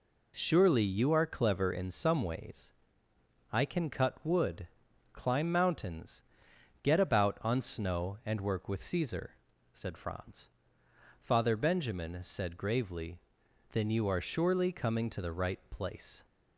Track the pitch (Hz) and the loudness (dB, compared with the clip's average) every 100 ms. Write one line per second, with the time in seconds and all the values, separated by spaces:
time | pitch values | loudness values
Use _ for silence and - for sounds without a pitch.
0 | _ _ _ - - 160 190 127 104 95 | _ _ _ -6 2 6 6 6 2 2
1 | 131 160 160 - 113 95 95 92 92 - | 2 2 0 2 2 2 0 0 -4 0
2 | 160 165 92 80 - - - _ _ _ | 2 2 0 -4 -8 -16 -18 _ _ _
3 | _ _ _ _ _ 113 143 180 160 - | _ _ _ _ _ -2 0 0 -2 0
4 | 131 - 151 175 113 85 85 _ _ _ | -2 0 -2 0 0 -4 -12 _ _ _
5 | _ - - 131 165 175 180 170 92 82 | _ -6 -2 0 2 2 2 0 -6 -6
6 | 82 - _ _ - - - _ 139 165 | -10 -16 _ _ -20 -20 -20 _ 2 4
7 | 185 110 101 - 110 127 - - 98 87 | 4 4 4 2 0 0 -2 -4 0 0
8 | 90 104 110 110 101 92 - 98 - 175 | -2 -6 -4 -2 0 -2 -2 -4 -2 -2
9 | 143 87 - _ _ _ _ - 95 85 | -2 -4 -8 _ _ _ _ -8 -8 -8
10 | 87 87 - - - _ _ _ _ _ | -10 -10 -14 -18 -18 _ _ _ _ _
11 | - - - 120 117 110 147 185 131 92 | -20 -20 2 2 4 2 2 0 -2 -4
12 | 82 90 90 - 90 85 101 123 101 87 | -4 -6 -6 -4 -4 -2 0 0 -2 -4
13 | 80 85 _ _ _ _ _ 113 107 113 | -6 -10 _ _ _ _ _ -2 2 2
14 | 104 92 - - 170 185 180 180 117 113 | 2 0 0 0 2 2 0 0 -2 0
15 | 113 - 87 85 92 98 _ - 92 98 | -2 -4 -4 -2 -2 -2 _ -8 -6 -6
16 | - - - _ _ | -12 -12 -16 _ _